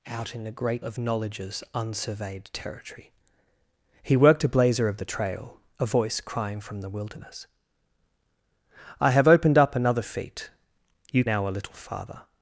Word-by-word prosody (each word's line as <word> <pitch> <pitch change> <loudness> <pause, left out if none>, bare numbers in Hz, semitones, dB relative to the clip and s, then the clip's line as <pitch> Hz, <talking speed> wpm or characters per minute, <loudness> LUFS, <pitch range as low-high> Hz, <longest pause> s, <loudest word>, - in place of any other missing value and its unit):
Out 115 0 -8
in 115 - -10
the 110 - -9
great 120 +1 -4
of 115 +1 -9
knowledge's 110 -4 -5
unsurveyed 110 -4 -6
territory - - -12 0.9
he 135 - +3
worked 150 +4 +7
a 145 - +3
blazer 125 -3 +3
of 100 - -4
the - - -8
trail, - - -7 0.2
a 125 - -1
voice 115 -1 0
crying 105 -2 -6
from 105 0 -11
the 95 0 -10
wilderness: 105 +1 -11 1.5
"I - - +4
have 140 +3 +6
opened 160 -2 +8
up 140 -2 +6
another 120 -1 +1
feet. - - -9 0.6
You 125 -1 +3
now 105 -4 -1
a - - -3
little 100 +1 -8
farther." - - -12
115 Hz, 155 wpm, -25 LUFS, 105-125 Hz, 1.5 s, opened